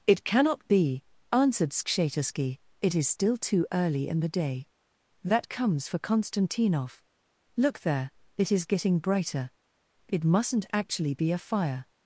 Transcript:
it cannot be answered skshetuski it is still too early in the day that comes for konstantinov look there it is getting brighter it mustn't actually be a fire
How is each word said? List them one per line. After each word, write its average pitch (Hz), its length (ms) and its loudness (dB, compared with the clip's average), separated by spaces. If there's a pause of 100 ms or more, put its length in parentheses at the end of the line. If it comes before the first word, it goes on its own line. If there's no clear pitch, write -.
it 196 160 4
cannot 285 440 0
be 151 360 2 (280)
answered 247 380 2
skshetuski 143 880 -2 (240)
it 175 140 0
is 151 120 2
still 226 300 0
too 180 340 0
early 156 360 0
in 165 120 -2
the 160 100 0
day 139 380 -4 (560)
that 208 260 0
comes 190 380 0
for 170 120 -4
konstantinov 202 1040 -2 (520)
look 262 260 0
there 139 300 -2 (260)
it 196 140 0
is 185 140 2
getting 180 340 0
brighter 165 520 -2 (560)
it 160 160 -2
mustn't 196 500 2
actually 175 400 -2
be 160 180 0
a 175 60 -2
fire 156 480 -4 (200)